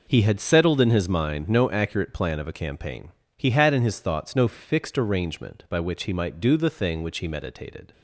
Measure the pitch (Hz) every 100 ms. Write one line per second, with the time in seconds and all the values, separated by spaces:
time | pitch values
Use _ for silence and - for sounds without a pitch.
0 | - 127 104 104 - 160 165 143 120 113
1 | 90 90 76 76 82 117 127 101 104 104
2 | - - 90 76 76 - 80 71 76 60
3 | - _ _ _ 135 127 151 139 117 -
4 | 92 78 - 127 120 - - 156 - -
5 | 110 95 87 73 50 50 - 87 87 87
6 | - 90 85 76 113 156 160 - 92 80
7 | 82 - 85 76 67 - 69 - - _